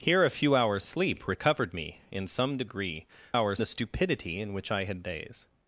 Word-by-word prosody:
Here 180 +3 +7
a - - +3
few 145 -1 +4
hours 105 -6 +3
sleep 170 - -1
recovered 145 -9 +2
me, 80 0 -7
in 95 0 -5
some 130 +9 0
degree, 95 -10 -4 0.3
hours 105 -5 +2
the 110 - +1
stupidity 110 - -1
in 105 -2 -6
which 95 -1 -5
I 100 -3 +1
had 95 -2 -6
days. - - -8
105 Hz, 190 wpm, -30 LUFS, 95-135 Hz, 0.3 s, Here